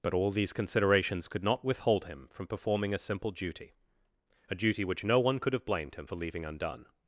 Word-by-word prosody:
But - - -2
all 95 +2 +2
these 100 -2 +1
considerations 100 -2 +3
could - - -6
not 120 +6 +2
withhold 120 -6 +2
him 70 -3 -14
from - - -10
performing 105 -1 -1
a 100 - -1
simple 105 +1 -2
duty 90 -3 -8 0.8
a - - -1
duty 110 +1 +2
which 95 +1 -3
no 115 +4 +6
one 130 +1 +4
could 135 - -1
have 130 - -1
blamed 80 -10 -3
him - - -11
for - - -9
leaving 85 0 -6
undone. 75 -1 -7
100 Hz, 210 wpm, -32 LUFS, 90-110 Hz, 0.8 s, no